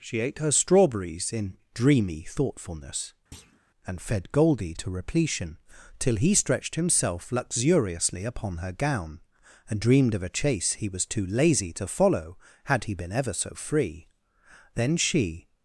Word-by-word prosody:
She 125 -2 -5
ate 125 +5 -4
her 155 0 -1
strawberries 105 - +4
in 105 -4 -6 0.2
(dreamy 115 - +3
thoughtfulness, 75 -5 -6 0.7
and 90 -3 -9
fed 100 -5 -5
Goldie 145 - +3
to 95 +2 -8
repletion, 90 - -2 0.4
till 125 - +1
he 165 - +3
stretched 140 - +2
himself 160 - +1
luxuriously 120 - +1
upon 110 -7 -7
her 95 +1 -7
gown, 90 - -3 0.5
and 105 -2 -4
dreamed 125 +1 +5
of 105 - -3
a 90 - -7
chase 135 - 0
he 110 - -6
was 90 -2 -2
too 100 +1 -4
lazy 110 - +2
to 100 +3 -7
follow, 95 - +1 0.3
had 130 -7 +1
he 105 -2 -6
been 90 0 -10
ever 120 -4 -2
so - - -2
free. - - -3 0.7
Then 130 +8 +1
she 100 - 0
110 Hz, 150 wpm, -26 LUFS, 90-140 Hz, 0.7 s, dreamed